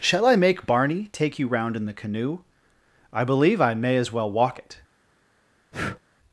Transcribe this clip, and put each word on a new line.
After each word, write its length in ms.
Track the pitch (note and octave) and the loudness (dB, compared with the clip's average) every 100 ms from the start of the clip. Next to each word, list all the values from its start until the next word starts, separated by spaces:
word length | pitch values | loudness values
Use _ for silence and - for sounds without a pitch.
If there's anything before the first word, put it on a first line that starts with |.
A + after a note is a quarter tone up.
"Shall 220 | - F3+ | 0 2
I 100 | A#3+ | 4
make 300 | A#3+ F3+ F#3 | 4 4 0
Barney 440 | - A#2+ C#3 F3 G#3+ | 0 2 2 -2 -8
take 260 | - D3+ - | -4 -4 -2
you 100 | B2+ | -2
round 280 | A#2+ A2+ | -2 -4
in 100 | A2+ | -4
the 80 | G#2+ | -8
canoe?" 460 | G#2 G#2+ G#2+ B2 F3+ _ _ _ _ _ _ _ | -8 -8 -4 -4 -6 _ _ _ _ _ _ _
"I 100 | A2 | -4
believe 380 | B2 C3+ D#3 A3 | 0 4 4 4
I 140 | B2 | 2
may 220 | A2+ B2 B2+ | 2 0 0
as 140 | G#2+ | 0
well 200 | A2+ G#2+ | -2 -2
walk 280 | G#2 B2+ - | 0 0 -2
it. 200 | _ - _ _ _ _ _ _ _ _ _ - - - _ _ _ | _ -20 _ _ _ _ _ _ _ _ _ -8 -8 -10 _ _ _